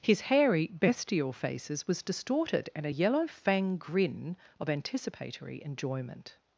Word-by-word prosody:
His 215 -3 +5
hairy, 260 - +5
bestial 165 - +1
faces 140 +3 -5
was 180 -2 0
distorted 260 - -1
in 155 -1 -6
a - - -1
yellow 205 - +2
fang 190 -8 +1
grin 180 0 -1 0.2
of - - -6
anticipatory 225 - -5
enjoyment. 130 -3 -7
180 Hz, 130 wpm, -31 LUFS, 150-225 Hz, 0.2 s, His